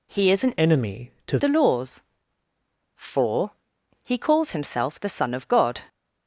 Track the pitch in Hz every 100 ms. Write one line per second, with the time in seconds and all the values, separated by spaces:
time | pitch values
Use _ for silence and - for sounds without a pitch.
0 | _ - 190 190 254 - 165 151 110 101
1 | 120 _ - 131 285 302 254 123 127 -
2 | _ _ _ _ _ _ _ _ _ _
3 | - 143 117 113 202 _ _ _ _ _
4 | _ 247 - 311 320 160 147 123 127 -
5 | - - 123 127 - 240 120 127 - _
6 | _ _